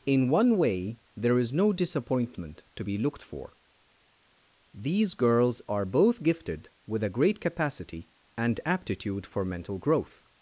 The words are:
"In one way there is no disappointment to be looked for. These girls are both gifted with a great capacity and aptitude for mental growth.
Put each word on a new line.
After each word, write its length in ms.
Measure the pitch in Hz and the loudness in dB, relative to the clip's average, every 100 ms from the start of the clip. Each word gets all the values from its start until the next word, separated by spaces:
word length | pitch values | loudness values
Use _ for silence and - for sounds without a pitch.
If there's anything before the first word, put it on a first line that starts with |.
"In 240 | - 135 127 | 2 2 4
one 280 | 160 247 214 | 4 4 4
way 400 | 139 92 95 117 _ | 4 2 -4 -8 _
there 220 | - 120 123 | -2 2 4
is 160 | 117 | 2
no 200 | 143 214 | 2 2
disappointment 880 | 185 175 143 - 127 120 - 82 80 _ | 2 0 -2 0 0 0 -4 -10 -12 _
to 80 | - | -8
be 160 | 101 101 | -4 -2
looked 240 | 135 - | -2 -4
for. 320 | - 69 64 _ _ _ _ _ _ _ _ _ _ _ _ | -12 -12 -12 _ _ _ _ _ _ _ _ _ _ _ _
These 400 | - 120 196 208 | -8 -2 0 0
girls 480 | - 120 117 123 120 - | 2 2 4 2 0 -4
are 180 | 104 95 | -4 0
both 360 | 123 220 233 | 2 2 2
gifted 460 | 156 160 - 80 - _ - | -2 -2 -6 -8 -10 _ -6
with 160 | 110 | -2
a 80 | 104 | -2
great 300 | 101 175 208 | 0 0 0
capacity 680 | 170 - 151 - 87 85 - _ _ - | -6 -4 -4 -4 -10 -12 -14 _ _ -4
and 240 | 117 110 | -2 -2
aptitude 640 | 156 180 - 98 107 98 - | -2 -4 -4 -6 -4 -6 -6
for 180 | - | -4
mental 340 | 95 87 82 98 | -4 -4 -6 -6
growth. 460 | 143 151 - - _ _ | 0 -2 -2 -16 _ _